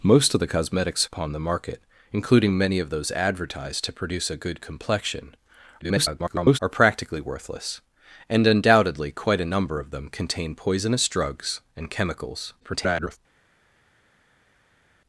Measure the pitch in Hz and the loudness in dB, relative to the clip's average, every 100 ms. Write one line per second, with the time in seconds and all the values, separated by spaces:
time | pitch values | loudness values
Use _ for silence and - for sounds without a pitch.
0 | 90 135 - - 85 85 80 92 87 - | 8 6 6 0 0 -2 0 -2 -2 -2
1 | - - 78 76 80 87 - - _ _ | -4 -4 -6 -4 -2 -4 -4 -12 _ _
2 | _ 107 - 123 107 92 95 92 78 78 | _ -6 4 6 6 2 2 0 -2 -4
3 | 73 - 92 92 82 71 69 - - - | -4 -2 -2 -2 -8 -8 -8 -6 -8 -8
4 | 87 90 - 78 92 82 - 78 - 107 | -6 -4 -4 -4 -6 -8 -12 -10 -2 -2
5 | - - - _ _ - - - 87 95 | -2 -10 -12 _ _ -20 -20 -10 -2 0
6 | 143 76 170 - 87 135 95 - 113 - | 0 -2 -4 2 2 2 0 4 2 2
7 | - 80 73 65 - - - - _ _ | -8 -6 -6 -10 -10 -10 -10 -12 _ _
8 | - - - 113 110 107 117 113 90 76 | -20 -20 0 4 6 6 8 8 6 -2
9 | 73 - - 98 85 95 87 78 71 69 | -6 -2 0 0 0 0 -2 -4 -6 -10
10 | 71 - 87 - 82 73 - 95 110 123 | -10 -8 -6 -4 -6 -4 0 0 0 0
11 | - 90 73 71 - - _ - 82 - | 0 0 -2 -4 -8 -10 _ -12 -10 -2
12 | 92 78 - - - - - - 92 85 | -2 -4 -8 -10 -14 -16 -8 -2 -2 -2
13 | 87 - _ _ _ _ _ _ _ _ | -4 -10 _ _ _ _ _ _ _ _
14 | _ _ _ _ _ _ _ _ _ _ | _ _ _ _ _ _ _ _ _ _